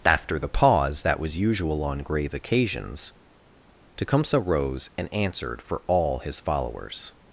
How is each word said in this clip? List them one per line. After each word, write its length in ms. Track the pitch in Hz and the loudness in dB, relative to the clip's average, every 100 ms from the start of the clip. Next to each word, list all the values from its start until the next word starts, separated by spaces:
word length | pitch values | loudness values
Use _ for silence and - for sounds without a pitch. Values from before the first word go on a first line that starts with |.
After 340 | 90 80 - 80 | 4 4 0 -4
the 100 | - | -2
pause 540 | - 139 92 69 73 | 4 6 6 2 0
that 160 | - - | 0 0
was 180 | 80 80 | -2 0
usual 460 | 107 107 82 76 | 0 2 0 0
on 160 | 73 69 | -2 -4
grave 340 | 69 76 73 | -2 -2 -2
occasions, 800 | 71 - 120 113 71 50 60 - - - _ _ _ - - - - | -6 0 2 2 -2 -6 -2 -2 -4 -20 _ _ _ -20 -20 -20 -8
Tecumseh 420 | 101 139 156 143 | 0 2 2 0
rose 520 | 90 78 69 65 - - | 2 2 0 -2 -4 -4
and 160 | 90 | -6
answered 480 | 104 101 - 64 58 | -2 -2 -2 -6 -8
for 220 | - - - | -6 -6 0
all 320 | 90 78 65 | 2 2 -2
his 240 | 73 69 | -2 -4
followers. 720 | - 73 60 50 50 - - - - | -2 -2 -2 -8 -8 -8 -8 -12 -20